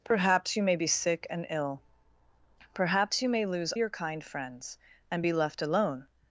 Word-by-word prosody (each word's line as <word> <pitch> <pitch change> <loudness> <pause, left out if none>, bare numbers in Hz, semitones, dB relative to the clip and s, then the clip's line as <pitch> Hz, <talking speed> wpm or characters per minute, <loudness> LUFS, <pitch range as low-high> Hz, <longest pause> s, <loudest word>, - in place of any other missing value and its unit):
Perhaps 190 -5 +3
you 215 - +1
may 185 -2 +4
be 165 -1 -2
sick 170 +1 +2
and 170 +1 -5
ill. 140 -3 -3 0.9
Perhaps 195 +6 +2
you 255 - +1
may 225 -3 +2
lose 175 -3 -2
your 230 -2 0
kind 155 -2 -6
friends, 130 -2 -9 0.3
and 175 0 -2
be 170 0 +2
left 155 -1 -1
alone. 155 -5 0
170 Hz, 170 wpm, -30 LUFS, 155-195 Hz, 0.9 s, may